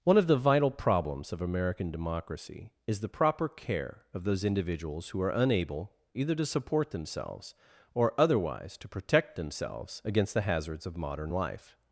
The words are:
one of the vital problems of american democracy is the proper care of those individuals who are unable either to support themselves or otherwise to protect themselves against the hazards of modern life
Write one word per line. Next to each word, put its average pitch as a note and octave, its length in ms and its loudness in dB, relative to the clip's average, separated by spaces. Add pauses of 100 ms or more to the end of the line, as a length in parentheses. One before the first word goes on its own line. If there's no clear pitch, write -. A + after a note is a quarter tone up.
one F#3+ 140 8
of G3 80 6
the D#3+ 100 6
vital C#3 360 4
problems D#2 600 0
of F2 120 -4
american F2+ 480 -2
democracy E2 800 -6 (140)
is G#2 140 -2
the G#2+ 80 -6
proper D#3 380 2
care - 680 -6
of F#2 80 -6
those G2 200 2
individuals E2+ 680 -2
who F#2+ 120 -4
are F#2 80 2
unable G2 640 0 (220)
either C#3+ 180 -2
to D#3 120 0
support D3+ 440 -2
themselves - 640 -8 (400)
or A#2+ 260 2
otherwise G2 580 2
to - 100 -16
protect - 480 0
themselves - 680 -8
against G#2 300 2
the A2 80 2
hazards E2 460 -2
of E2+ 100 -8
modern D#2 380 -6
life F2 440 -6 (160)